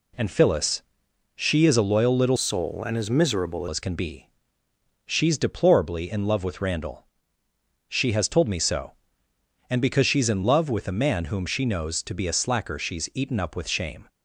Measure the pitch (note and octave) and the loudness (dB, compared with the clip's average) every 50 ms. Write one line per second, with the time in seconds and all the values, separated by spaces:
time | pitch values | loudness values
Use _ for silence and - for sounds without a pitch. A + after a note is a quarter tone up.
0 | _ _ - - A#2+ F#2+ - - D3+ A2 D#2+ D2+ - - - - _ _ _ _ | _ _ -6 -6 -6 -2 4 4 4 4 4 0 -2 -4 -4 -6 _ _ _ _
1 | _ _ _ _ _ _ _ - - - - D3+ D#3+ D#3+ A#2+ A#2 G#2 G2 G#2 G#2+ | _ _ _ _ _ _ _ -6 -2 0 4 4 6 6 6 4 4 4 2 4
2 | A#2 B2 B2+ B2+ B2+ B2 C3 - - - A2 F#2 E2 D#2 E2+ F2 G2+ A2+ A2+ A#2 | 4 4 4 4 4 2 2 0 0 -2 -2 -2 -2 -4 -4 -6 -6 -4 -4 -4
3 | G#2+ G2 A#2+ D3 E3+ C#3+ A2 F#2+ F2+ F2 E2+ E2 F2 F2 D2+ - - F#2+ F2+ E2 | -2 0 2 2 2 2 2 -2 -2 -2 -4 -6 -6 -4 -6 -4 -4 -4 -4 -2
4 | F#2 D#2 C#2 C2+ _ _ _ _ _ _ _ _ _ _ _ _ _ _ _ _ | -4 -6 -6 -12 _ _ _ _ _ _ _ _ _ _ _ _ _ _ _ _
5 | _ - - - D3+ E3 D#3 - C3+ - - - - F3+ E3+ A2 D#2+ D#2 F2 E2 | _ -6 -2 0 2 0 2 0 -2 -2 0 2 6 6 6 6 4 0 -4 -6
6 | E2+ F2+ G#2+ G#2 G2+ G#2 G#2+ G2+ F2+ F#2 - - G2 F#2+ F2+ E2 D2+ D2 B1 - | -4 -4 -2 -2 0 0 0 0 0 -4 -4 -2 -4 -2 -2 -2 -4 -6 -10 -12
7 | _ _ _ _ _ _ _ _ _ _ _ _ _ _ _ _ _ _ - - | _ _ _ _ _ _ _ _ _ _ _ _ _ _ _ _ _ _ -4 -2
8 | - B2 G#2 G#2+ G2+ - - E3 E3 A#2 F#2+ E2 - - E2+ C#2+ C2 - _ _ | 0 0 0 0 0 2 2 2 2 2 -2 -2 -2 -2 -2 -4 -6 -8 _ _
9 | _ _ _ _ _ _ _ _ _ _ _ _ _ _ B2+ B2 B2 B2+ - C#3 | _ _ _ _ _ _ _ _ _ _ _ _ _ _ -2 0 0 2 2 2
10 | C3 - - D3 B2 A2 G#2+ F#2+ F#2+ A2 C3+ D#3+ E3+ D3 A#2 G2 - - F2+ G2+ | 2 4 2 2 2 2 0 2 2 4 2 2 2 0 -2 -2 -2 -2 -2 0
11 | C3+ D3 A2+ F2 E2+ D2+ G#2 G2 F#2 - - - C3+ A#2+ G2+ F2 D#2+ D#2+ E2 - | 0 0 0 0 -2 -2 -4 -4 -4 -4 -4 -2 -2 -2 0 -2 -2 -4 -4 -6
12 | - - G2 F2 G2 E2+ D#2 - - - B2 A2+ - - D#2+ D2 - - F#2 D#2+ | -6 -6 -6 -4 -2 -2 -2 -2 -2 0 -2 -2 -2 -4 -6 -6 -6 -6 -6 -6
13 | - - _ C3 C3 C3 C3+ G#2 F2 E2 - F2+ E2 - - - F#2 D2+ - C2 | -8 -6 _ -6 -4 -2 -2 -2 -2 -4 -6 -8 -6 -4 -4 -4 -4 -6 -8 -12
14 | - _ _ _ | -20 _ _ _